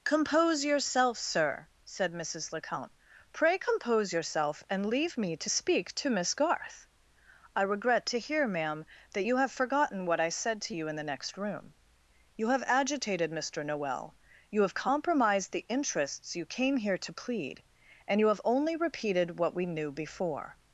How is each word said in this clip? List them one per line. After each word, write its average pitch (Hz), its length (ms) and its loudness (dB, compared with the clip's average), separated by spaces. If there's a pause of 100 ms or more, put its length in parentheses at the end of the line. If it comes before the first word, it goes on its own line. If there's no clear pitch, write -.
"Compose 311 600 4
yourself, 254 540 2
sir," 156 480 0 (160)
said 175 300 -2
Missus 165 400 -8
Lecount. 156 360 -6 (440)
"Pray 330 240 4
compose 233 560 0
yourself, 156 560 0
and 196 160 0
leave 269 320 0
me 180 180 -2
to - 160 -6
speak - 460 0
to - 160 -2
Miss 180 240 0
Garth. - 520 -2 (680)
I 196 80 2
regret 208 420 2
to 240 140 -2
hear, 294 280 0
ma'am, 156 380 -2 (280)
that 196 120 0
you 240 140 2
have 262 160 2
forgotten 254 520 0
what 165 140 2
I 165 120 2
said 220 320 -2
to - 120 -8
you 160 140 -4
in 151 80 -4
the 151 100 -6
next - 300 -6
room. 190 380 -8 (600)
You 220 140 0
have 254 180 2
agitated 240 640 2
Mister 156 320 -6
Noel; 147 540 -4 (340)
you 208 120 2
have 185 120 2
compromised 254 760 2
the 202 160 -4
interests 208 680 -2
you 170 100 -4
came 262 300 0
here 208 220 0
to - 160 -8
plead; 202 500 -6 (420)
and 202 140 2
you 214 80 6
have 208 160 4
only 294 320 2
repeated 180 640 0
what 170 160 0
we 180 100 0
knew 156 280 -4
before. 151 640 -6 (180)